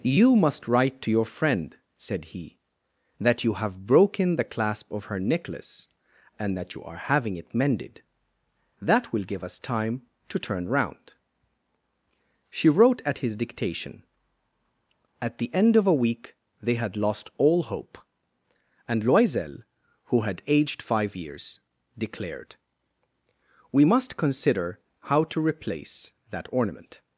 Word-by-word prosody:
"You 220 - +6
must 155 - +3
write 130 +2 +3
to 110 - -1
your 110 0 +3
friend," 110 - -1 0.2
said - - -5
he, - - -12 0.6
"that 120 +3 +3
you 115 -3 +1
have 95 -3 -6
broken 190 - +5
the - - -2
clasp 105 -1 -3
of 105 0 -7
her 100 -2 -5
necklace 95 - -4 0.5
and 100 -3 -2
that 90 0 -8
you - - -12
are 85 +9 -8
having 115 -10 +1
it 85 - -14
mended. 125 -1 -1 0.8
That - - +2
will 110 -3 0
give 95 0 -7
us 90 0 -9
time 115 +2 -3 0.2
to - - -3
turn 90 -3 -4
round." - - -2 1.4
She - - +2
wrote 230 - +6
at 145 -2 -1
his 115 -5 -3
dictation. 120 - -5 1.2
At 120 -1 -4
the 120 - -4
end 225 +5 +5
of 220 -2 +6
a 175 -7 +4
week 115 -1 -2 0.2
they 120 0 0
had 115 -4 -4
lost 105 0 -1
all 170 +4 +5
hope. - - -9 0.9
And 115 -2 -1
Loisel, 125 - +3 0.4
who 120 - +2
had 100 -5 -5
aged 150 0 +2
five 105 -4 -1
years, 80 -5 -6 0.4
declared: - - -8 1.2
"We 145 +1 +8
must 255 +9 +3
consider 135 - 0 0.2
how 150 +3 +3
to 160 0 -3
replace 150 - -4 0.2
that - - -8
ornament." - - -3
120 Hz, 140 wpm, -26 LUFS, 105-150 Hz, 1.4 s, We